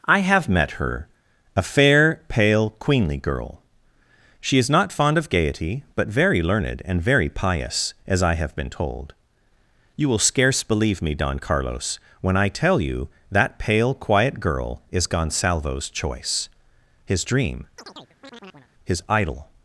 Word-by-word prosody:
"I - - +6
have 195 - +3
met 85 -8 +2
her. - - -6 0.5
A - - +2
fair, 150 +3 +5
pale, 110 -1 +3
queenly 110 - 0
girl. 65 -2 -7 0.8
She 135 - +1
is 125 -3 +3
not 155 - +4
fond 150 +2 +2
of 170 - -1
gaiety, 85 - -1
but - - -1
very 105 -4 +3
learned 85 - -2
and 90 -1 -2
very 80 -3 +2
pious, 90 +3 -2
as 95 -1 +1
I 85 -2 +3
have 80 -3 -5
been - - -7
told." - - -8 0.8
"You 150 -1 0
will 110 -4 +4
scarce 130 0 +3
believe 110 -5 0
me, 75 -2 -2
Don 70 -2 -3
Carlos, 65 -3 -4 0.2
when 95 +1 0
I 100 +1 +3
tell - - +2
you 65 0 -5 0.2
that - - +2
pale, 115 +5 +2
quiet - - +1
girl - - -4
is 90 -2 0
Gonsalvo's 80 -4 -2
choice, - - -3 0.6
his 95 -4 -1
dream, 120 - -2 1.2
his 90 -2 -2
idol. 105 -2 -2
95 Hz, 145 wpm, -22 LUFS, 75-120 Hz, 1.2 s, I